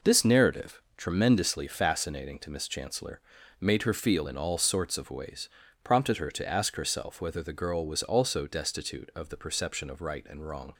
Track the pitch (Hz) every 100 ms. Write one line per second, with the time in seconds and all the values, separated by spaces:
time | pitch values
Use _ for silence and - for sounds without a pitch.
0 | - 240 110 123 107 - - - _ -
1 | - 90 117 110 80 - 71 - 87 80
2 | 85 69 67 71 - 71 - - 69 -
3 | - - _ - - _ 95 107 113 104
4 | 120 87 73 65 82 85 - 95 87 -
5 | - 65 67 - - _ - _ - 123
6 | 123 107 76 - - 90 110 - 73 -
7 | - - 82 85 80 76 87 85 78 76
8 | - 113 127 80 73 80 76 - - 64
9 | - - 78 - - - 85 - 71 65
10 | 80 73 - 71 78 71 67